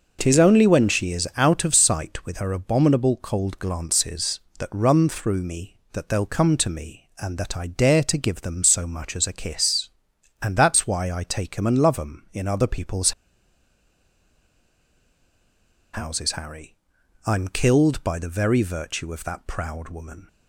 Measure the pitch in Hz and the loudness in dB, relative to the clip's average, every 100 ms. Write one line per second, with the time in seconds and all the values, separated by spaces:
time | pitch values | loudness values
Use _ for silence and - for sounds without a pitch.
0 | _ - 131 139 175 220 214 160 110 - | _ -2 4 6 8 8 6 6 4 0
1 | 90 87 - - 139 170 165 - - 80 | -4 -4 -6 2 2 2 2 2 2 0
2 | - - - 90 98 95 92 117 151 139 | -4 -12 -12 -6 -4 -4 0 4 4 4
3 | 131 117 - 101 98 - 95 87 82 - | 2 -2 -4 -2 -2 -4 -6 -6 -2 -2
4 | 80 80 - - _ _ 90 101 117 156 | -2 -6 -6 -8 _ _ -8 0 4 4
5 | 160 - 113 95 90 82 95 _ _ 104 | 2 -2 -4 -2 -4 -8 -12 _ _ -12
6 | - 107 101 - 165 151 101 80 78 - | -2 -2 -2 0 2 2 -2 -4 -12 -16
7 | _ - 98 87 92 87 87 87 123 156 | _ -10 -8 -6 -6 -6 -8 2 4 4
8 | - 151 113 87 90 85 90 - 85 82 | 2 -2 -2 -4 -6 0 2 2 -2 -8
9 | 78 90 92 - 85 78 - - - _ | -8 -4 -6 -4 -10 -2 0 0 -4 _
10 | _ _ _ _ 107 95 160 - - 90 | _ _ _ _ -2 4 4 4 0 -2
11 | 90 87 87 - 87 - 104 127 160 127 | -2 -4 -6 -6 -6 -4 0 4 2 2
12 | 73 73 _ 98 98 101 - - 90 98 | -8 -12 _ -8 -4 0 0 -2 -4 -2
13 | 92 - _ _ _ _ _ _ _ _ | -2 -4 _ _ _ _ _ _ _ _
14 | _ _ _ _ _ _ _ _ _ _ | _ _ _ _ _ _ _ _ _ _
15 | _ _ _ _ _ _ _ _ _ - | _ _ _ _ _ _ _ _ _ -12
16 | 80 - 76 - 78 78 78 _ _ _ | -8 -6 -6 -6 -12 -16 -18 _ _ _
17 | _ _ 113 104 92 - 123 131 156 - | _ _ -2 -2 -2 0 4 4 4 0
18 | - 85 85 90 104 123 95 85 76 - | -4 -6 -6 -2 2 2 0 -6 -8 -10
19 | 82 82 - 85 - - 82 80 82 85 | -10 -10 -10 -10 -8 -8 -8 -10 -12 -14
20 | 80 - - _ | -14 -18 -20 _